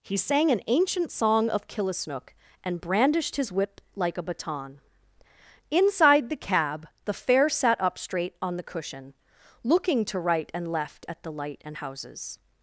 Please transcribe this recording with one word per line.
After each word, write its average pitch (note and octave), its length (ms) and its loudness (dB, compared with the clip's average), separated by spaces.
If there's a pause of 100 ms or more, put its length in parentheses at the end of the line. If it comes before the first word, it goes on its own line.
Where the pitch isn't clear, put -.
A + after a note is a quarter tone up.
He G3 160 -4
sang D4 340 2
an A3 160 2
ancient E4+ 440 0
song A3 380 2
of - 180 -2
Killisnook F3 680 -6 (300)
and F3+ 180 -4
brandished C4 540 2
his C4+ 160 -2
whip G3 300 -2 (140)
like F3 220 -2
a E3+ 60 -6
baton. C#3 560 -8 (920)
Inside D4+ 600 6
the D#4 60 -4
cab D#3 520 -2 (180)
the G#3 80 -2
fare C4 360 4
sat - 300 2
up F#3 180 0
straight F3+ 440 -4
on F3+ 160 -2
the F3 60 -6
cushion, C3+ 500 -10 (500)
looking C#4+ 420 2
to - 140 -4
right E3 340 0
and F3 180 -4
left D#3 360 -6
at - 160 -10
the E3 80 -10
light D3+ 320 -8
and D3+ 140 -10
houses. C3 640 -12 (240)